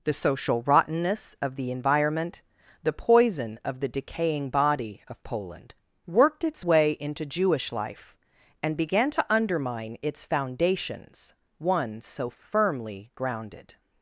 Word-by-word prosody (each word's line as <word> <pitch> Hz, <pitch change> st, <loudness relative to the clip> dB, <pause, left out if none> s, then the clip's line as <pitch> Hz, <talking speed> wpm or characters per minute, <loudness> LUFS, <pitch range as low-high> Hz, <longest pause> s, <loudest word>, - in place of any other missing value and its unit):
The 150 Hz, -, 0 dB
social 135 Hz, -4 st, +2 dB
rottenness 165 Hz, -, +3 dB
of 135 Hz, -1 st, -3 dB
the 130 Hz, -2 st, -4 dB
environment, 150 Hz, +6 st, +1 dB, 0.4 s
the -, -, +1 dB
poison 195 Hz, -, +4 dB
of 130 Hz, -, -5 dB
the 140 Hz, -, -1 dB
decaying 145 Hz, +2 st, -3 dB
body 140 Hz, -6 st, +1 dB
of -, -, -15 dB
Poland, -, -, -9 dB, 0.3 s
worked 275 Hz, -, +4 dB
its 315 Hz, -, -1 dB
way 160 Hz, -3 st, +5 dB
into 150 Hz, +2 st, -5 dB
Jewish 165 Hz, -1 st, +1 dB
life, -, -, -8 dB, 0.4 s
and 155 Hz, 0 st, -2 dB
began 195 Hz, -, +2 dB
to -, -, +1 dB
undermine 135 Hz, -, 0 dB
its 150 Hz, 0 st, -4 dB
foundations, 160 Hz, +7 st, -2 dB, 0.2 s
one 155 Hz, -11 st, -1 dB
so 120 Hz, -1 st, -3 dB
firmly 120 Hz, -, -2 dB
grounded. 110 Hz, -5 st, -7 dB
150 Hz, 130 wpm, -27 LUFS, 130-175 Hz, 0.4 s, way